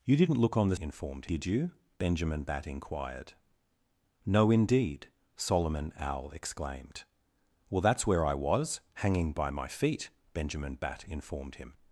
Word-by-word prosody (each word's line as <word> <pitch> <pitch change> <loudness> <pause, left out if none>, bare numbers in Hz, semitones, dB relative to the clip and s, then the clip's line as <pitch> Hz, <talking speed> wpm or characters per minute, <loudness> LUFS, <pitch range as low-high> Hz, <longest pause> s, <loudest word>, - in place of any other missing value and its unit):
"You 135 - +6
didn't 165 -6 +6
look 115 0 +4
on 105 -3 +5
the 95 - +2
informed, 70 -3 -9
did 80 -5 -3
you?" 125 - +1 0.3
Benjamin 85 -4 0
Bat - - -5
inquired. 70 -1 -8 0.9
"No, 105 +2 +6
indeed!" 115 - +4 0.3
Solomon 80 -3 0
Owl 70 -2 -5
exclaimed. 70 -2 -8 0.7
"Well, - - +1
that's - - +4
where 80 -2 +4
I 70 -1 +2
was, 140 - +1
hanging 90 -6 +1
by 70 -1 -1
my 70 -2 -5
feet," - - -1 0.2
Benjamin 75 -4 -4
Bat - - -6
informed 70 -1 -9
him. - - -15
80 Hz, 145 wpm, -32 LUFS, 70-105 Hz, 0.9 s, You